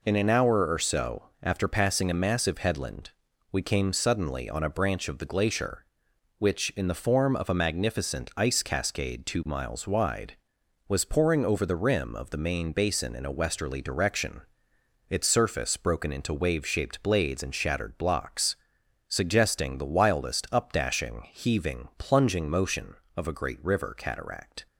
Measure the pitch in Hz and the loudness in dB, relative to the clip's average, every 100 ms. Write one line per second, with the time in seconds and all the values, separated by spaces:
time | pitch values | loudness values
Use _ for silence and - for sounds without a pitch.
0 | - 104 101 120 127 107 82 82 - 80 | 2 4 4 4 6 4 2 0 0 0
1 | 60 58 - _ 90 90 98 107 98 - | -2 -6 -12 _ -4 0 0 2 2 2
2 | 92 87 95 120 - 85 92 76 62 50 | 0 2 2 2 0 0 -2 -2 -6 -10
3 | - _ _ _ _ 95 - 101 98 92 | -16 _ _ _ _ -4 2 2 2 2
4 | 120 104 78 64 57 73 78 78 98 92 | 2 2 0 -4 -4 -2 -2 0 0 0
5 | - 71 78 92 110 - - - _ _ | -4 -6 -4 0 0 0 -6 -8 _ _
6 | _ _ _ _ 101 - - - 92 87 | _ _ _ _ 2 2 -4 0 -2 0
7 | 117 127 135 131 95 90 82 80 110 - | 2 4 4 0 0 2 2 2 0 0
8 | - 65 - - 117 - - 67 - - | -4 -6 -8 0 2 2 0 -2 -2 -4
9 | 65 60 - 87 78 69 62 58 - 104 | -6 -6 -4 -4 -2 -4 -4 -8 -2 0
10 | 92 78 104 - _ _ _ _ _ 98 | 0 -2 -10 -18 _ _ _ _ _ 0
11 | - 156 156 160 110 104 92 85 113 107 | 2 2 4 4 2 2 0 0 2 0
12 | 60 55 65 73 80 87 82 78 104 - | -2 -8 -6 -4 -2 -2 -2 0 0 0
13 | 64 58 69 69 80 - 71 67 67 65 | -4 -6 -6 -2 -2 -2 -4 -4 -4 0
14 | 101 - - - - _ _ _ _ _ | 0 0 -6 -8 -20 _ _ _ _ _
15 | _ 95 - 117 110 - 58 - 92 82 | _ -2 2 4 4 0 -4 -2 0 0
16 | 76 67 - 73 90 82 - 82 69 - | -2 -4 -4 0 2 0 0 -2 -2 -4
17 | 98 104 76 65 67 - 85 69 53 - | 2 2 2 -2 -6 -4 -2 -2 -6 -2
18 | 87 76 - - - - _ _ _ _ | 0 0 -2 -2 -2 -2 _ _ _ _
19 | _ - 90 107 110 - 69 67 69 85 | _ -2 4 4 4 0 -4 -4 0 4
20 | 107 78 60 - - 123 - 80 65 - | 4 4 -2 -6 0 -2 0 -2 0 -2
21 | 62 57 - - 120 110 80 62 60 _ | -4 -10 -16 -4 0 0 0 -6 -12 _
22 | - 139 127 92 76 87 95 82 - - | 2 4 4 2 0 0 0 -2 -6 -18
23 | _ - 80 73 67 64 80 98 53 - | _ -6 -6 -4 -6 -4 0 0 0 -6
24 | - - - - - - - | -6 -6 -8 -12 -14 -18 -16